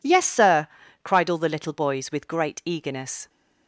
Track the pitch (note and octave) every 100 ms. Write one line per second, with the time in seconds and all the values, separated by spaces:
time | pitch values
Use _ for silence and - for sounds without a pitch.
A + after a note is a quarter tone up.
0 | C4+ F4+ - - G3+ D#3 D#3 - - _
1 | - F#3 F3 E3+ E3 D3+ - D3 D3 C3+
2 | C3 D3 - E3 D3+ - - E3 C#3+ C3+
3 | C3 - - _ _ _